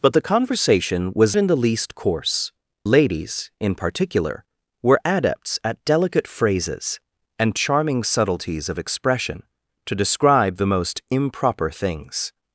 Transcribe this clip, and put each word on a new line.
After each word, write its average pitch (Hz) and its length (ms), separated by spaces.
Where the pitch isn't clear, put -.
But 139 120
the 156 80
conversation 113 920
was 104 240
in 101 100
the 165 100
least 117 380
coarse. - 560
Ladies, 107 720
in 98 160
particular, 87 680
were 127 240
adepts 165 580
at 113 220
delicate 170 420
phrases 87 720
and 110 160
charming 143 480
subtleties 90 680
of 87 100
expression 120 640
to 123 100
describe 101 640
the 98 100
most 92 440
improper 131 580
things. 80 640